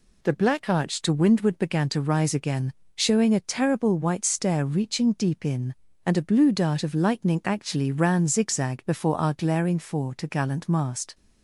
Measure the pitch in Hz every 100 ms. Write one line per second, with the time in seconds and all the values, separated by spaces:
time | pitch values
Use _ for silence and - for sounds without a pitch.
0 | _ _ - 147 208 294 - 175 143 -
1 | - 151 180 226 208 185 170 160 147 160
2 | 143 156 156 147 143 135 131 - - -
3 | - 220 226 208 - - 269 262 226 175
4 | 160 180 - - 196 160 139 156 220 -
5 | 240 214 190 156 151 127 123 - - _
6 | - 180 156 220 294 196 165 151 160 156
7 | 185 240 180 170 - 208 - 147 135 139
8 | 170 180 165 214 214 - 131 127 - 160
9 | 165 156 160 147 160 160 170 175 - 160
10 | 131 127 156 151 135 139 - 165 135 123
11 | - - _ _